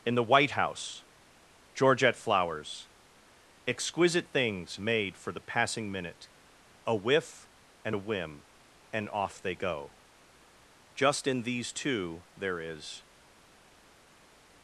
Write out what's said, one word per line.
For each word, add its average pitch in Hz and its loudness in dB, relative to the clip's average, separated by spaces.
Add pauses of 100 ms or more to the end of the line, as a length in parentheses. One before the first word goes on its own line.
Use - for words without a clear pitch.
In 120 0
the 120 4
White 135 6
House - -2 (720)
georgette 131 6
flowers, 87 0 (800)
exquisite 165 0
things 104 0
made 104 0
for - -10
the - -10
passing 113 -2
minute, 90 -10 (580)
a 117 2
whiff 123 0 (360)
and 107 -2
a 104 -2
whim 92 -4 (460)
and 107 -2
off 98 -4
they 92 -4
go. 80 -6 (1000)
Just 143 2
in 131 0
these 120 -4
two 90 -2 (120)
there 92 -4
is 80 -10 (1600)